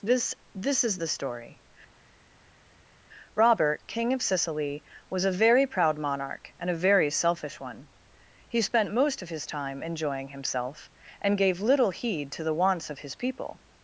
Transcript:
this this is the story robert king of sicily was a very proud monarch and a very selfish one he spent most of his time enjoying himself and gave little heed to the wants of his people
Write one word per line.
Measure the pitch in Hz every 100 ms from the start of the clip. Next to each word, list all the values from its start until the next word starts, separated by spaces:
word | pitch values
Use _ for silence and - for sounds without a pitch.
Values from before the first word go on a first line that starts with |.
this | 202 247 - - _
this | 190 185 175
is | 226 185
the |
story | 165 - 139 120 120 151 _ - - - _ _ _ _ _ _ _ _ _ _ _ - -
robert | - 233 196 151 151 -
king | 226 233
of | 262
sicily | - 185 - 151 147 143 - - -
was | 185
a | 190
very | 185 226 247
proud | 269 - 160 151
monarch | 147 139 139 - - -
and | 180
a | 170
very | 180 196 147
selfish | - 170 170 147 -
one | 131 110 147 _ _ - - - -
he | 233
spent | 214 233 190
most | 214 294 -
of | 175
his | 160 -
time | 151 139 135
enjoying | 165 160 151 135 139
himself | 135 131 127 127 156 - _ - -
and | 202 202
gave | 196 175
little | 214 269 220
heed | - 240 165 139
to | -
the | 160
wants | 156 190 180 -
of | 143
his | 139
people | - 254 262 - - _ _